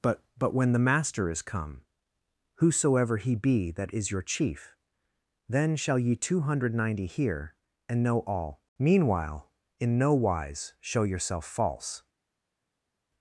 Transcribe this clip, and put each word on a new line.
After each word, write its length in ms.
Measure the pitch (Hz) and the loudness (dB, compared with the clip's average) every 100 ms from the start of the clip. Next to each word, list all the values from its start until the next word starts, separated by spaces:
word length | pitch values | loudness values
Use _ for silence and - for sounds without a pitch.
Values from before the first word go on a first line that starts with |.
But 220 | 123 - _ - | -2 -4 _ -4
but 160 | 127 | -2
when 180 | 131 127 | 2 4
the 140 | 120 | 4
master 440 | 123 147 151 - 90 | 4 2 0 -2 -2
is 120 | 80 | -4
come, 400 | - 92 76 67 _ _ _ _ _ _ _ | -6 -6 -6 -12 _ _ _ _ _ _ _
whosoever 640 | - 165 - 147 127 120 110 | 0 2 2 2 2 2 0
he 180 | 127 | 0
be 360 | 117 135 120 87 | 0 2 2 0
that 220 | 82 98 | -4 -6
is 180 | 110 98 | -4 -2
your 100 | 98 | -4
chief, 540 | - - 135 71 - _ _ _ _ _ _ _ - | -4 -2 -2 -2 -14 _ _ _ _ _ _ _ -2
then 280 | 127 156 | 0 2
shall 240 | 156 - 127 | 0 0 2
ye 160 | 120 | 2
two 260 | 117 - 180 | 0 0 0
hundred 320 | 147 147 123 | 0 0 0
ninety 320 | 117 110 104 | 0 -2 -2
hear 500 | 92 - 131 76 76 _ _ _ - | -4 -2 -2 -2 -8 _ _ _ -4
and 160 | 120 | 0
know 180 | 120 117 | 2 0
all; 420 | - 95 80 69 _ _ | 0 -4 -4 -10 _ _
meanwhile 720 | 139 196 139 90 76 76 - _ _ _ | 4 4 4 2 0 -8 -14 _ _ _
in 180 | 120 120 | 0 2
no 160 | 139 | 4
wise 600 | 143 110 82 71 73 - _ | 4 2 0 -4 -10 -14 _
show 240 | - 123 | -4 0
yourself 420 | 104 90 - 87 | 0 0 -4 -6
false. 580 | - - 101 60 - - _ _ _ _ _ _ _ _ _ _ _ _ | -6 -2 -2 -2 -12 -12 _ _ _ _ _ _ _ _ _ _ _ _